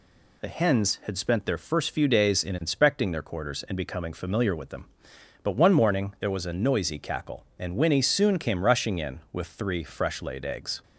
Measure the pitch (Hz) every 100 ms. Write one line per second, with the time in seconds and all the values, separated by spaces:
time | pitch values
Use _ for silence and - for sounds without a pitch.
0 | _ _ _ _ 95 - 175 123 101 -
1 | - 92 - 117 - 85 - 165 - -
2 | 143 113 104 95 85 90 82 - 147 -
3 | 104 80 - 82 73 71 - 90 87 90
4 | 85 80 92 107 117 82 71 - - _
5 | - - - _ 104 95 180 170 110 98
6 | 98 - 104 95 87 87 123 123 78 73
7 | - 71 - 60 _ - 90 92 160 139
8 | - - 208 185 - 90 98 123 117 90
9 | 73 67 _ - 85 - 98 90 76 -
10 | 85 - 78 67 69 60 - - _